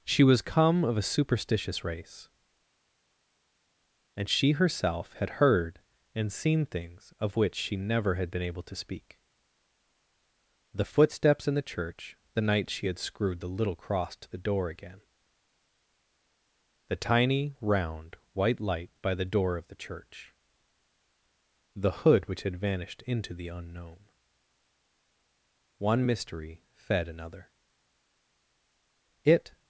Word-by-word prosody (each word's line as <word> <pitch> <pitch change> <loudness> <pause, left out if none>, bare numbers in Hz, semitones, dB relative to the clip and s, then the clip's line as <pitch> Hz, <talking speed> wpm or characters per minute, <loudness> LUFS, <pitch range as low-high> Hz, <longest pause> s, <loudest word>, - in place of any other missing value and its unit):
She 145 - +6
was 130 -3 +8
come 165 +2 +4
of 120 -7 +1
a 105 - +1
superstitious 110 -7 0
race, 85 -1 -9 1.9
and 100 0 -5
she 140 +2 +5
herself 120 - 0
had - - -6
heard 85 +1 +4 0.3
and 105 -2 -2
seen 155 +6 +1
things 85 -1 -10
of 105 -1 -3
which 105 -4 +2
she 105 - -2
never 100 -1 0
had 90 -2 -4
been 90 - -4
able 90 0 -5
to - - -14
speak - - -10 1.5
the - - -1
footsteps 150 -1 +4
in 145 - +2
the 145 - +1
church 85 -10 -9 0.2
the 115 - +1
night 105 -2 +2
she 100 - -3
had 90 -1 -4
screwed 95 -4 -3
the 90 - -8
little 95 0 -2
cross - - -4
to - - -19
the 90 - -10
door 95 -2 -1
again; 90 +4 -15 1.8
the - - -3
tiny 135 +4 +2
round 85 -6 -1 0.2
white 105 +5 +1
light 90 -4 -4
by 95 -1 0
the 95 0 -2
door 95 -3 0
of 85 - -13
the - - -17
church; - - -14 1.4
the - - -2
hood - - +7
which - - -6
had 90 -3 -4
vanished 95 -4 -4
into 115 -7 -3
the 85 0 -10
unknown. 85 +2 -13 1.7
One 115 +5 +2
mystery 80 -8 -4
fed 85 - -1
another. 80 0 -14 1.7
It - - +5
95 Hz, 130 wpm, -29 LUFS, 85-115 Hz, 1.9 s, was